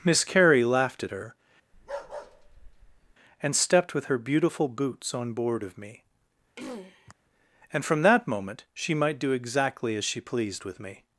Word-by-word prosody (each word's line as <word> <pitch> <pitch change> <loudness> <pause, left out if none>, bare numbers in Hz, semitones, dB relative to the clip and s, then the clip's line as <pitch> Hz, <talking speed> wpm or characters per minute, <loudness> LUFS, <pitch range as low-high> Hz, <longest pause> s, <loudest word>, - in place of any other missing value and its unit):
Miss 170 -3 +5
Carey 165 -10 +6
laughed 125 +1 0
at - - -7
her, - - -12 2.1
and 145 0 -2
stepped 180 -1 +4
with 145 -2 -4
her 135 - 0
beautiful 155 +5 0
boots 135 +1 -5
on 120 -2 -6
board 115 -1 -3
of 95 -2 -13
me; 105 +2 -18 1.7
and - - -3
from 160 -1 0
that 235 +4 +6
moment 100 +1 -7
she 170 - -3
might 150 0 -1
do 140 -2 -1
exactly 125 -2 -2
as 105 - -5
she - - -2
pleased 110 -7 -6
with - - -12
me. - - -16
130 Hz, 150 wpm, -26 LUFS, 115-155 Hz, 2.1 s, Carey